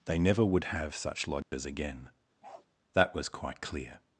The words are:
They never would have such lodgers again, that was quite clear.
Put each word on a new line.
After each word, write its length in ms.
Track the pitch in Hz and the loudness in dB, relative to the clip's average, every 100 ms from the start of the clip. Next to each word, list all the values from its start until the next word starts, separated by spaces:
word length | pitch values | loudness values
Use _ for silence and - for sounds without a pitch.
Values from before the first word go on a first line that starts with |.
They 120 | - 82 | 0 4
never 260 | 90 101 | 4 6
would 220 | 107 90 | 6 4
have 300 | - 85 78 | 2 -4 -4
such 340 | - 78 - - | -6 -8 -6 -4
lodgers 380 | 71 - 67 | -4 -4 -6
again, 440 | 69 69 73 65 64 _ _ _ - - _ _ _ | -6 -6 -6 -8 -16 _ _ _ -20 -20 _ _ _
that 180 | 95 90 | 4 4
was 160 | 78 73 | 2 -6
quite 320 | - 65 - | -6 -8 -8
clear. 400 | - 73 - - _ | -8 -6 -8 -14 _